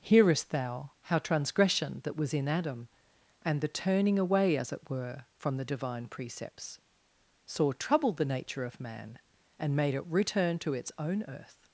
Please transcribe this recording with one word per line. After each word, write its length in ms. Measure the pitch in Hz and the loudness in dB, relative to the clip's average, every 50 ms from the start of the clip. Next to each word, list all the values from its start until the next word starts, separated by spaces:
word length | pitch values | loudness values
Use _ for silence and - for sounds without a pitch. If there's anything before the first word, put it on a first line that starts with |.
| - | 4
Hearest 460 | - 214 226 214 180 156 - - _ | 8 8 8 8 8 6 2 0 _
thou 420 | - 143 127 123 123 127 143 - _ _ _ | -2 -2 -2 -2 -6 -8 -8 -12 _ _ _
how 160 | - 175 160 | 0 0 0
transgression 800 | - - 165 151 143 - - - 196 185 - - 156 139 135 135 - | 2 2 0 0 0 0 4 4 4 4 4 0 -2 -4 -6 -6 -6
that 140 | 147 - | -6 -2
was 160 | 151 156 131 156 | -2 -2 0 0
in 140 | 147 139 | 0 0
Adam, 420 | 143 151 175 175 156 127 120 117 - _ _ _ _ _ _ _ _ _ _ _ | 0 0 0 -2 -4 -6 -6 -10 -14 _ _ _ _ _ _ _ _ _ _ _
and 160 | 165 151 147 | -2 0 0
the 80 | 147 151 | 0 -2
"turning 500 | - - - 190 190 196 202 202 202 196 | -4 -2 0 2 2 4 4 4 2 2
away" 380 | 190 175 196 196 196 185 156 | 2 4 4 4 4 4 2
as 160 | 131 127 - | 2 0 -4
it 160 | 143 - - - | -8 -10 -6 -6
were 380 | 135 131 123 123 123 127 123 _ _ | -6 -6 -4 -6 -8 -10 -14 _ _
from 220 | _ - 147 135 131 | _ -2 -2 -2 -2
the 60 | 131 | -2
Divine 440 | 123 143 120 135 127 120 120 120 - | -4 -4 -4 -4 -6 -6 -6 -8 -10
precepts, 720 | - - 127 120 - - 110 - _ - - - - - _ _ _ _ _ _ _ _ _ _ _ _ _ | -10 -10 -10 -10 -8 -10 -12 -12 _ -14 -16 -16 -16 -18 _ _ _ _ _ _ _ _ _ _ _ _ _
sore 300 | - - - 160 143 127 | -12 -2 0 0 0 0
troubled 420 | _ - - 285 320 330 247 170 | _ 0 2 2 4 4 0 0
the 80 | 143 156 | 0 -2
nature 400 | 135 135 131 127 - - 139 127 | -2 -2 -4 -6 -8 -8 -8 -8
of 160 | 120 - - | -8 -8 -10
man, 380 | 127 117 113 110 110 110 117 - _ _ _ _ _ _ _ - | -12 -12 -10 -12 -12 -14 -16 -18 _ _ _ _ _ _ _ -4
and 180 | 151 147 139 | -2 0 2
made 180 | 147 147 143 131 | 2 2 0 0
it 120 | 139 - | -2 -4
return 520 | 175 160 185 208 - - 208 180 170 170 165 | -2 0 0 0 0 0 0 0 0 0 -2
to 120 | - 160 | -2 -4
its 180 | 139 123 - - - - | -4 -4 -6 -10 -10 -6
own 240 | 151 156 190 208 214 - | -4 -4 -2 -4 -4 -6
earth? 400 | 131 - - - - _ _ _ | -12 -14 -14 -18 -20 _ _ _